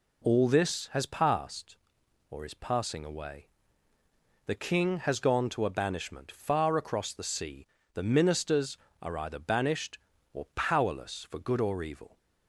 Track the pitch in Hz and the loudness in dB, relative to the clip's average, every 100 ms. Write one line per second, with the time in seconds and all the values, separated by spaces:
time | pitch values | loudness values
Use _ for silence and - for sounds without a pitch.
0 | _ _ 117 120 127 143 175 - - 139 | _ _ 4 6 6 6 4 -4 -4 -4
1 | 131 - 156 95 67 - - - _ _ | -4 2 2 2 -2 -14 -18 -20 _ _
2 | _ _ _ 73 76 - - 123 110 80 | _ _ _ -10 -10 -12 -2 -2 0 -8
3 | 76 76 73 71 - _ _ _ _ _ | -8 -10 -10 -12 -18 _ _ _ _ _
4 | _ _ _ _ - 104 - 175 180 180 | _ _ _ _ -6 -4 0 2 2 0
5 | - 127 139 123 123 - 104 95 98 90 | 0 2 4 4 0 -2 -2 0 -2 -2
6 | - 69 69 - - 151 160 160 - 110 | -6 -12 -16 -12 -2 2 2 0 -2 -4
7 | - - - - 80 69 - _ _ - | -4 -8 -8 -6 -8 -10 -18 _ _ 0
8 | 98 135 180 170 - 151 135 - _ _ | 4 6 6 2 2 0 0 -10 _ _
9 | 82 82 78 73 80 113 135 156 - - | -6 -4 -6 -8 0 0 2 -2 -6 -12
10 | _ _ _ 143 143 - - 160 113 69 | _ _ _ -12 -10 -4 0 2 2 -2
11 | - - - 82 82 123 107 95 80 71 | -10 -14 -10 -10 -2 0 0 -2 -6 -10
12 | - _ _ _ | -16 _ _ _